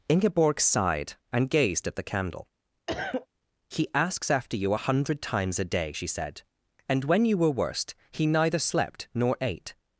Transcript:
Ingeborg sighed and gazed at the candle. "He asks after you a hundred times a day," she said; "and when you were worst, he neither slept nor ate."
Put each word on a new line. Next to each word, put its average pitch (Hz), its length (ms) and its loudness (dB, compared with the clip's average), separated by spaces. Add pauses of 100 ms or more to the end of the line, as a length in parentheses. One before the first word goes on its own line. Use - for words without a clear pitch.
Ingeborg 165 500 4
sighed 82 540 0 (180)
and 127 180 2
gazed 117 380 2
at 87 80 -4
the - 140 -8
candle. 95 380 -4 (1200)
"He - 240 -2
asks 165 340 -2
after 131 260 0
you 98 200 0
a 107 100 0
hundred 143 400 0
times 95 400 -2
a 95 60 0
day," 82 260 -2
she - 140 -8
said; 73 380 -8 (440)
"and 135 160 0
when 185 220 4
you 220 100 2
were 165 140 4
worst, 92 460 -2 (160)
he 156 160 0
neither 160 320 2
slept - 520 -2
nor 123 300 2
ate." 101 320 -6 (260)